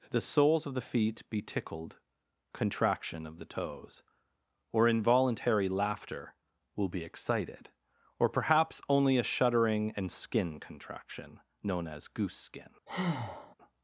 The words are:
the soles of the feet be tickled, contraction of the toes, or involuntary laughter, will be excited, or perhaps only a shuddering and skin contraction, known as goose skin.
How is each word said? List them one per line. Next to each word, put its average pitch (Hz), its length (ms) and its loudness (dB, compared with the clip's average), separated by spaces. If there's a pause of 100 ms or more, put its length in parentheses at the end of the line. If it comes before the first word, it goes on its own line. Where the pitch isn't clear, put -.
the 117 120 2
soles 151 440 4
of 139 80 -6
the 127 80 -2
feet 113 480 0
be - 120 -2
tickled, - 560 -8 (560)
contraction 95 720 -2
of 80 100 -12
the 85 80 -10
toes, 73 580 -10 (680)
or 113 160 4
involuntary 113 800 2
laughter, 95 680 -4 (400)
will 98 140 0
be 87 140 -4
excited, - 680 -4 (500)
or 120 100 4
perhaps 156 600 2
only 139 280 6
a 120 60 2
shuddering 113 760 2
and 95 140 -2
skin 85 480 -2
contraction, - 840 -14 (220)
known 90 240 0
as 76 200 -10
goose - 300 -4
skin. - 340 -16 (1120)